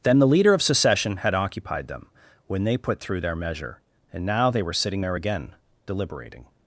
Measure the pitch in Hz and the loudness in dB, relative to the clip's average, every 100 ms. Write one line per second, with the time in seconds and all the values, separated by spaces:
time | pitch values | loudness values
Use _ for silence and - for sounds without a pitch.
0 | 127 135 135 160 202 196 - 143 127 104 | 6 6 6 6 6 4 2 2 4 2
1 | 107 95 107 95 95 - - 76 67 65 | 0 -2 -2 0 -2 -6 -8 -8 -8 -14
2 | - _ _ _ _ 95 104 123 - 104 | -16 _ _ _ _ -2 0 0 -2 -6
3 | - 92 85 82 82 78 65 - _ _ | -4 -4 -4 -4 -6 -6 -10 -14 _ _
4 | _ 90 90 107 127 120 85 85 104 98 | _ -8 -4 0 2 0 -2 -2 -4 -2
5 | 92 90 98 98 62 - _ _ - 98 | -4 -2 -4 -4 -8 -18 _ _ -8 -6
6 | 87 73 57 62 60 _ | -6 -8 -14 -18 -20 _